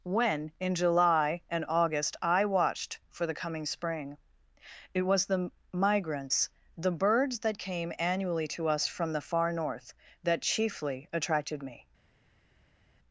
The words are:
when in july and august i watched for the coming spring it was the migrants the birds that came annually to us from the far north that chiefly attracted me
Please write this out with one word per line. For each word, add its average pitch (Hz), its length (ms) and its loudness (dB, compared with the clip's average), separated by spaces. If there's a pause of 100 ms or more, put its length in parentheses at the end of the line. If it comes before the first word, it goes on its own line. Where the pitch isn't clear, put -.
when 180 560 0
in 185 140 -2
july 170 720 4
and 165 200 -2
august 160 560 0
i 185 220 4
watched 185 600 0
for - 200 -4
the 156 80 -4
coming 160 320 -6
spring 151 500 -6 (800)
it 185 80 2
was 190 240 2
the 185 240 0 (200)
migrants 175 800 0 (260)
the 180 180 0
birds 226 480 2
that 214 180 -2
came 175 400 -4
annually 175 480 0 (100)
to 165 100 0
us 151 200 2
from 160 260 -4
the 151 80 0
far 170 320 0
north 151 400 -4 (300)
that 170 180 2
chiefly 147 720 -2
attracted 156 480 -2
me 131 260 -12 (1200)